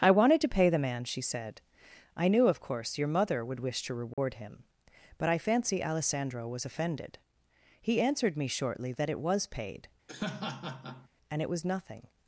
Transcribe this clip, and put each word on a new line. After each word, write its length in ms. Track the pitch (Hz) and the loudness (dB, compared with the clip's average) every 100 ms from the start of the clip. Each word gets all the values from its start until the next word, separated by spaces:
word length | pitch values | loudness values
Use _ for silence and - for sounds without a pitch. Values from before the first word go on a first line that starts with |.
"I 60 | 190 | 8
wanted 320 | 190 247 311 | 8 8 6
to 60 | 262 | 4
pay 220 | 196 180 | 4 6
the 100 | 165 | 4
man," 260 | 135 123 | 0 -4
she 160 | 120 - | -6 -6
said; 400 | - 123 110 - _ _ - - - - | -6 -6 -8 -12 _ _ -20 -20 -18 0
"I 100 | 180 | 4
knew 200 | 214 240 | 6 4
of 120 | 165 | 2
course 380 | - 120 113 - | -4 -6 -6 -4
your 100 | 147 | 0
mother 380 | 165 214 127 | 0 0 0
would 140 | 117 127 | -2 -4
wish 240 | 127 117 | -4 -4
to 100 | - | -6
reward 420 | 120 117 123 131 | -6 -6 -2 -4
him. 280 | 117 104 - - _ _ - - - | -4 -14 -16 -20 _ _ -20 -20 -4
But 100 | 156 | 0
I 100 | 170 | 2
fancy 460 | - 240 - 185 | 2 2 2 -2
Alessandro 640 | 160 160 - 143 139 123 117 | 0 -2 -2 -2 -4 -4 -6
was 160 | 123 | -6
offended. 540 | 123 - 170 147 - - _ _ _ _ _ _ | -6 -4 -2 -2 -8 -14 _ _ _ _ _ _
He 180 | - 226 | 0 2
answered 380 | 240 294 208 147 | 2 2 0 0
me 100 | 131 | -4
shortly 460 | - 127 - 127 | -2 -2 -2 -6
that 160 | 123 147 | -2 -2
it 100 | 98 | 0
was 260 | 156 202 - | 0 0 -2
paid, 440 | - 104 - - _ - - 202 - - 139 170 131 139 - - _ _ | -6 -8 -10 -16 _ -20 -8 -8 -6 -8 -8 -10 -12 -14 -16 -20 _ _
and 120 | 151 | -4
it 80 | 156 | -2
was 160 | 170 | -2
nothing." 420 | 175 185 - 104 - _ | -2 -4 -6 -18 -18 _